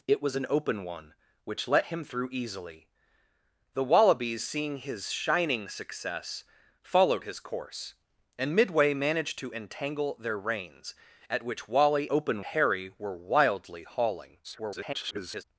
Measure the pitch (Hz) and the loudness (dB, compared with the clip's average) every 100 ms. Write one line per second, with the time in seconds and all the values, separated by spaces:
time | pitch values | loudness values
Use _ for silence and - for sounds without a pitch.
0 | - 139 143 135 131 151 151 107 90 85 | 2 2 2 -2 0 0 2 -2 -4 -10
1 | 78 _ _ _ - 107 - 147 - 170 | -12 _ _ _ -8 -6 4 4 4 -6
2 | 151 123 127 131 117 95 87 80 _ _ | -4 -4 -4 -4 -6 -6 -10 -14 _ _
3 | _ _ _ _ _ _ _ - 131 175 | _ _ _ _ _ _ _ -4 4 8
4 | 214 139 120 113 - 151 151 139 131 107 | 8 4 0 -4 -4 -4 -4 -6 -6 -8
5 | - - - 165 165 120 98 - 101 - | -6 -4 0 2 2 -2 -4 -10 -12 -8
6 | 95 85 - - _ _ _ _ - 180 | -6 -6 -8 -12 _ _ _ _ 0 4
7 | 180 107 104 90 - 101 - - - _ | 4 2 -2 -10 -8 -8 -8 -12 -14 _
8 | _ _ _ - 139 175 226 156 147 139 | _ _ _ -6 2 4 4 6 4 4
9 | 143 165 147 - 131 117 101 - 143 147 | 0 0 -2 -6 -8 -8 -10 -6 -6 -2
10 | 143 - 113 107 101 110 87 69 - - | -4 -4 -4 -2 -2 -4 -6 -16 -18 -18
11 | - _ _ 123 120 117 - 123 147 147 | -20 _ _ -4 -2 -6 0 6 6 4
12 | 147 156 147 110 92 156 139 95 92 _ | 2 0 2 -2 0 2 2 2 -4 _
13 | 104 87 90 135 139 98 - 85 82 - | -8 -8 2 4 4 2 -6 -12 -8 0
14 | 117 87 69 71 - - 110 92 - 139 | 0 0 -12 _ -18 -8 -6 -6 -6 -6
15 | - 107 90 104 - | -6 -6 -8 -10 -12